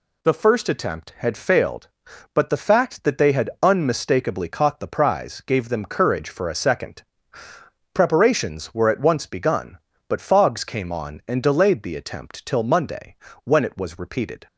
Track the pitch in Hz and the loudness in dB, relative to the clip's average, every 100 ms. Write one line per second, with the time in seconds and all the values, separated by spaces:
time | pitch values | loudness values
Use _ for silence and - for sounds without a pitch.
0 | _ _ 165 - 220 240 - 143 98 82 | _ _ 0 4 4 4 0 -4 -4 -8
1 | - - 120 - - 185 85 60 _ _ | -12 -4 -4 -4 2 2 2 -4 _ _
2 | - - _ - 143 143 - 220 262 - | -20 -20 _ -2 0 -2 4 4 2 -2
3 | 151 139 147 135 110 - 175 190 143 113 | -4 2 2 2 -2 2 2 2 0 -2
4 | - 131 123 95 85 - 147 - 95 - | 0 0 0 -6 -8 0 0 0 -8 0
5 | 139 76 60 - - 131 113 117 98 - | 0 0 -8 -16 -2 -2 0 -6 -6 0
6 | 180 95 78 - 87 87 139 120 - - | 2 2 -6 -6 -6 -2 0 0 -4 -14
7 | _ _ _ - - - - _ _ - | _ _ _ -20 -20 -20 -20 _ _ 0
8 | 170 160 226 - 98 78 - 113 110 107 | 2 4 4 2 -6 -10 -10 0 0 2
9 | 151 160 - 92 156 139 60 - _ _ | 0 0 -6 -4 -2 -2 -6 -20 _ _
10 | _ 104 - 190 175 113 - 113 87 85 | _ -6 2 4 4 0 -8 -8 -6 -6
11 | 73 76 - 127 143 143 202 139 92 73 | -8 -12 -6 -2 0 2 2 2 -4 -10
12 | - 80 60 - - 127 113 170 143 - | -10 -12 -12 -18 -4 -2 0 0 -2 -10
13 | - - - - - 151 117 - 90 87 | -14 -20 -20 -18 0 0 0 -6 -10 -8
14 | 90 - 107 - - | -8 -6 -6 -8 -18